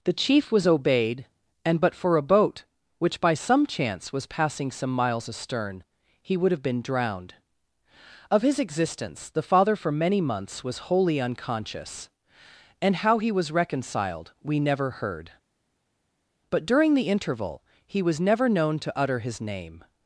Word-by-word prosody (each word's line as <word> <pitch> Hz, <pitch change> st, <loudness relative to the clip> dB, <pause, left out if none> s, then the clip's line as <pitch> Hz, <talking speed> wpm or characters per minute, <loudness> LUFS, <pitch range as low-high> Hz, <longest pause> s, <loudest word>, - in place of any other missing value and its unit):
The 180 Hz, -, +1 dB
chief 275 Hz, -, +3 dB
was 215 Hz, -4 st, +4 dB
obeyed; 130 Hz, -7 st, +3 dB, 0.4 s
and 165 Hz, 0 st, +2 dB
but 180 Hz, 0 st, +3 dB
for 175 Hz, -3 st, +2 dB
a 150 Hz, -, +1 dB
boat, 195 Hz, +4 st, +4 dB, 0.3 s
which 170 Hz, 0 st, -1 dB
by 170 Hz, -3 st, +4 dB
some 255 Hz, -, +3 dB
chance 120 Hz, -, -4 dB
was 135 Hz, -2 st, -5 dB
passing 150 Hz, -3 st, -2 dB
some 135 Hz, +2 st, -5 dB
miles 125 Hz, -2 st, -1 dB
astern, 105 Hz, -4 st, -7 dB, 0.4 s
he 190 Hz, -, -3 dB
would 185 Hz, +1 st, +2 dB
have 170 Hz, -7 st, -2 dB
been 125 Hz, -3 st, -2 dB
drowned. 115 Hz, -8 st, -4 dB, 0.9 s
Of 210 Hz, +2 st, +4 dB
his 280 Hz, +2 st, +3 dB
existence 165 Hz, -, -4 dB
the 160 Hz, -, -3 dB
father 195 Hz, +6 st, +5 dB
for 165 Hz, -4 st, -3 dB
many 170 Hz, +6 st, +1 dB
months 100 Hz, -, -5 dB
was 125 Hz, -1 st, -7 dB
wholly 180 Hz, -5 st, +2 dB
unconscious, 120 Hz, -3 st, -6 dB, 0.7 s
and 190 Hz, +2 st, +3 dB
how 220 Hz, +5 st, +4 dB
he 225 Hz, +1 st, -1 dB
was 180 Hz, -7 st, -1 dB
reconciled 110 Hz, -, -3 dB
we 150 Hz, +1 st, -1 dB
never 140 Hz, -2 st, 0 dB
heard; 80 Hz, -8 st, -8 dB, 1.2 s
but -, -, 0 dB
during 300 Hz, -, +5 dB
the 255 Hz, -7 st, +2 dB
interval 200 Hz, +1 st, -3 dB, 0.2 s
he 200 Hz, -, -3 dB
was 170 Hz, -3 st, 0 dB
never 225 Hz, +8 st, +3 dB
known 155 Hz, -8 st, +2 dB
to -, -, -7 dB
utter 135 Hz, -2 st, 0 dB
his 120 Hz, -2 st, -7 dB
name. 90 Hz, -6 st, -9 dB
155 Hz, 160 wpm, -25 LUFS, 125-190 Hz, 1.2 s, father